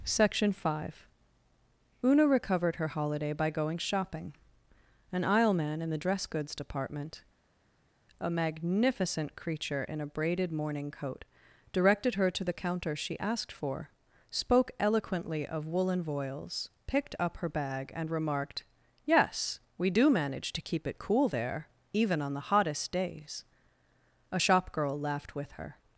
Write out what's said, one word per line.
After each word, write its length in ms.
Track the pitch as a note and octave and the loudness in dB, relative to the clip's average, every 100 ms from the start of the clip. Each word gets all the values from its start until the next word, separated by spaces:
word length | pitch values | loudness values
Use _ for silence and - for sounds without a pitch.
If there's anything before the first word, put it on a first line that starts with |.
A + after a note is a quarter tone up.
Section 480 | - - G#3+ - G#3 | -2 4 4 4 0
five 540 | F#3 E3 D#3 E3 - - _ _ _ _ _ _ _ _ _ | 2 -2 -2 -6 -12 -20 _ _ _ _ _ _ _ _ _
Una 220 | B3 C#4+ | 4 6
recovered 520 | D4+ C4 - F3+ F3 - | 6 4 2 2 2 0
her 100 | D#3+ | -4
holiday 460 | D#3 D3 D3+ D3+ | -2 -2 -2 -2
by 180 | D3+ D#3 | 0 0
going 260 | D#3 D#3 E3 | 0 -2 -2
shopping. 560 | - G3 F#3 D#3+ E3+ - - _ _ - _ _ _ | -2 -2 -2 -8 -12 -14 -20 _ _ -20 _ _ _
An 120 | F3+ | -2
aisle 300 | F3+ G#3+ A3+ | 2 4 4
man 260 | F#3 D3+ D#3 | 4 0 -2
in 120 | E3 | -2
the 60 | D#3 | -2
dress 280 | F3+ G3 | 0 -2
goods 300 | - D#3 D3 | -2 -6 -4
department, 680 | - C#3+ C#3 C3+ D3 D3+ - _ _ _ _ _ _ _ _ _ _ | -8 -6 -6 -4 -6 -10 -12 _ _ _ _ _ _ _ _ _ _
a 100 | E3+ | -2
magnificent 1040 | E3+ E3 D#3+ E3 G3 B3+ - F3+ - D3+ | 0 0 -2 0 4 2 2 -2 -2 -6
creature 480 | - - D#3 - C#3 | -6 -6 -6 -4 -4
in 160 | - D3+ | -4 -6
a 60 | D3 | -6
braided 460 | - D#3+ F3 F3+ | -2 0 0 -2
morning 400 | D#3 D3+ D3 C#3+ | -2 -2 -4 -6
coat, 320 | - C#3 - - _ - _ _ | -6 -8 -8 -14 _ -20 _ _
directed 420 | F#3 F#3 G#3 B3+ | 4 6 6 2
her 160 | G3 F#3 | 2 2
to 140 | - | 2
the 80 | F3+ | -4
counter 420 | E3+ F3+ F3+ E3+ | -2 -4 -2 -4
she 240 | D3+ - E3+ | -4 -6 -4
asked 320 | G3+ A3+ - | -2 -2 -6
for, 400 | - C#3+ C#3+ C#3+ _ _ _ _ | -6 -4 -4 -8 _ _ _ _
spoke 400 | - - B3 B3 - | -8 4 4 4 0
eloquently 680 | G#3+ A3 - F3+ - D#3 | 2 2 0 -6 -2 -4
of 220 | C#3+ D#3+ D#3 | -4 -4 -2
woolen 380 | F3 F#3 F#3 | 0 2 0
voiles, 680 | D#3+ C#3+ C3+ C#3 F3+ - - _ - | 0 -2 -2 -6 -8 -8 -10 _ -2
picked 300 | C#4 - - | -2 -2 -4
up 200 | F3 - | -4 -2
her 100 | E3+ | -4
bag, 420 | D#3 C#3 C3+ C3+ - | -2 -4 -4 -6 -6
and 160 | D#3+ | -4
remarked, 500 | D#3+ D#3 C#3+ C#3+ - - _ _ _ | -2 0 -2 -4 -8 -16 _ _ _
"Yes, 540 | - D4+ - - - - _ - | 4 4 4 -2 -8 -8 _ -2
we 120 | F#3 | 2
do 200 | F#3 D4 | 6 6
manage 420 | G#3 C#3+ C3+ - | 6 2 -4 -6
to 100 | - | -8
keep 240 | - A#2 C3+ | -6 -4 -4
it 140 | - | -8
cool 280 | - A3 C4+ | 0 2 2
there, 420 | B2 A#2+ C3 - _ _ | 0 -2 -6 -10 _ _
even 260 | G#3 A3 D#3+ | 0 2 0
on 140 | C#3+ | -2
the 140 | C#3 - | -6 2
hottest 420 | G#3 F3+ D3 - | 2 2 -2 -4
days." 540 | F3+ F3+ D#3+ D3+ - - _ _ _ _ _ _ _ _ | -2 -4 -6 -14 -16 -16 _ _ _ _ _ _ _ _
A 80 | F3+ | 0
shop 360 | - F#3 - | 4 4 4
girl 260 | - D3 D3 | -4 -2 -2
laughed 380 | D3 C#3+ - C#3+ | -2 -4 -6 -8
with 160 | C#3+ | -8
her. 240 | - D#3+ - _ | -10 -14 -14 _